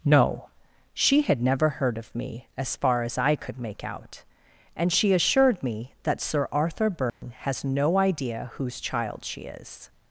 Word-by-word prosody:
"No, - - +4 0.5
she 285 +1 +5
had 145 - +1
never 135 +5 +3
heard 130 -5 -1
of 115 0 -11
me, 120 0 -7
as 135 0 -2
far 125 -3 +2
as 120 -1 -5
I 150 +2 +3
could 130 - -10
make 110 -4 -8
out. - - -10 0.5
And 170 +2 0
she 195 +2 +5
assured 250 +5 +5
me 120 0 -5
that 150 - -1
Sir 145 -2 0
Arthur 165 +9 +1
Byrne 130 - -5
has 135 -2 -3
no 140 +6 +1
idea 135 -12 0
whose 125 -3 -5
child 115 -4 -3
she - - -6
is." - - -13
135 Hz, 170 wpm, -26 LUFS, 120-165 Hz, 0.5 s, she